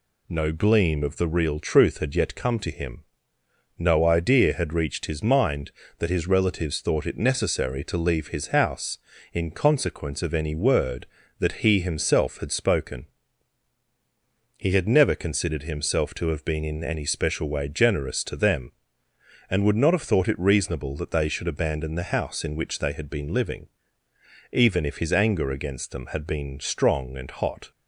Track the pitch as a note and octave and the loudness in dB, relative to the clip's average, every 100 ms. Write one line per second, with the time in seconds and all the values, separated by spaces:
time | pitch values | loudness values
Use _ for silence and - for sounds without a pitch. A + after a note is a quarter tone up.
0 | _ _ _ E2 D#2 D#2+ G#2 A2 F2 D2+ | _ _ _ -2 -2 2 4 4 4 2
1 | D2 - E2+ E2+ D#2+ D2+ - C#3+ G2 - | -2 0 0 2 0 -2 4 6 6 2
2 | D2+ D#2+ D#2 - B2 A#2 E2+ - C2+ A#1 | -2 0 0 -2 -2 -2 -4 -4 -8 -8
3 | _ _ _ _ _ _ _ - E2+ D#2 | _ _ _ _ _ _ _ -2 2 4
4 | E2 E2+ F2+ C3 E2+ - D#2 E2 D#2+ - | 6 4 4 4 4 2 0 0 -2 -4
5 | - D2 G#2+ C3+ F#2 D2 - _ - _ | -6 -2 2 2 2 -2 -8 _ -20 _
6 | D#2+ F2+ E2+ F#2 F#2 - D#2 - - D#2 | -2 -2 2 2 2 -2 -4 -2 -2 -2
7 | D2 - A#2 C3+ G2+ - C2 C2+ - F2 | -2 -2 -2 0 -4 -2 -2 -4 -4 -2
8 | E2+ E2 - D2+ - D3 G2 C2+ - - | 0 0 -2 -8 -2 0 0 -4 -10 -12
9 | _ - - F2 E2 - D3 D3+ F2 - | _ -20 -6 -4 -4 0 2 2 -2 -4
10 | C#2+ C#2+ D#2+ D#2+ D#2 D#2 A2 A#2+ C2 B1+ | -8 -4 -2 0 -2 0 2 2 0 -6
11 | - _ _ _ F2 - A2 G2+ F2 D#2 | -12 _ _ _ -4 2 4 4 2 -2
12 | - C3+ C2+ - D#2 - - E2+ - B1 | 2 2 2 -4 -8 -2 0 0 -2 -10
13 | - _ _ _ _ _ _ _ _ _ | -12 _ _ _ _ _ _ _ _ _
14 | _ _ _ _ _ _ F#2+ F#2+ F2+ C#3 | _ _ _ _ _ _ 0 0 4 4
15 | A#2 D2+ E2 D2 D#2+ D2+ D#2 D2+ D#2 E2+ | 6 2 -2 -4 -2 -4 -4 -6 -2 0
16 | D2+ - E2 D#2 - D#2 D#2 D#2 C2+ D#2+ | -2 -2 -2 -2 -2 -2 -2 -4 -4 -4
17 | D2 - D#2+ - D2+ C#2+ C#2+ D2+ A#2 F2+ | -6 -2 -2 -2 -4 -2 -4 2 2 2
18 | C2+ - - D2 G#2 D#2 A#1+ _ _ _ | -4 -6 -8 0 0 0 -6 _ _ _
19 | _ _ _ - _ F#2+ G2+ G#2 C#3+ E3+ | _ _ _ -20 _ 2 2 4 2 2
20 | - G2 F2 - F#2 G#2 - D#2+ C#2+ D2 | 2 2 2 2 4 4 2 -4 -4 -6
21 | E2+ E2 D#2 - E2+ D2 D#2+ D#2 D#2 E2 | -2 0 0 -2 -6 -2 -2 -2 -4 -4
22 | E2+ C3 C#2+ - D2+ D2+ - - D2+ C#2+ | -2 -4 -4 -6 -6 -4 -6 -2 -4 -4
23 | D2 D2 D2 G#2 F2+ B1+ - _ _ _ | -6 -6 -2 -2 -2 -6 -12 _ _ _
24 | _ _ _ - _ - A#2+ F2 D2+ - | _ _ _ -20 _ 4 4 4 -2 -2
25 | D#2+ F2 A2 F#2 C2+ C#2 D2 C2+ - C2+ | 0 2 2 2 -2 -2 -6 -8 -8 -10
26 | A#1+ D#2+ D2+ D2+ C#2 C2+ - - B2+ D2 | -6 -6 -4 -4 -4 -8 -8 0 2 2
27 | B1+ C2 C2 - - - - _ | -4 -10 -10 -4 -4 -4 -18 _